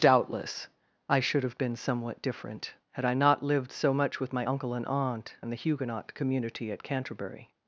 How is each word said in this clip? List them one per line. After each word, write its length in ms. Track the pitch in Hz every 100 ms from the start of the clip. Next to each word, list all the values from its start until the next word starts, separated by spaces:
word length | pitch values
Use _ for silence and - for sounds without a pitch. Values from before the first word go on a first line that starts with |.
Doubtless 640 | 143 127 - 104 - - - _ _ _ -
I 120 | 139
should 240 | 127 147
have 160 | 123 -
been 160 | 127
somewhat 480 | 117 - 120 117 -
different, 500 | 135 - 113 107 - - _
had 120 | -
I 80 | 123
not 300 | 127 143 143
lived 280 | 143 147 127
so 220 | - 143
much 260 | 135 143 -
with 140 | 131
my 140 | 127
uncle 280 | 123 135 123
and 120 | 120
aunt 500 | - 139 135 113 - -
and 100 | 117
the 60 | 117
Huguenot 560 | 160 143 120 113 -
community 580 | - 135 131 117 - 110
at 120 | 101
Canterbury. 680 | - 135 131 104 98 - - _